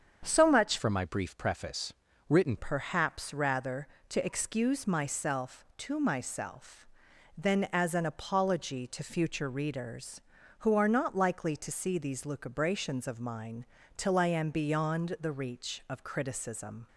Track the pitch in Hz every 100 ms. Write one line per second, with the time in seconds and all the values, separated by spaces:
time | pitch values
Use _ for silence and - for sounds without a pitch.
0 | _ _ - - 320 262 208 - 113 98
1 | 90 101 90 - 110 90 80 - - -
2 | _ _ _ 156 165 104 - 143 - 180
3 | 156 - - 143 139 131 131 127 147 -
4 | _ - 185 - - 220 240 269 - 165
5 | 143 - 156 135 127 - - - - 302
6 | 269 135 - - 101 123 - - - -
7 | - - - - 196 196 196 175 175 175
8 | 165 - - 190 190 175 - 131 123 -
9 | 147 - 165 - 143 127 147 135 120 123
10 | - - _ - - - 220 208 208 240
11 | 311 190 185 180 170 147 - - 185 180
12 | 143 131 147 143 127 120 160 202 - 131
13 | 131 113 120 113 110 117 123 - - -
14 | 202 185 175 165 156 160 147 151 156 160
15 | 170 - 160 139 131 123 - - - 135
16 | - - 135 123 - 110 107 107 117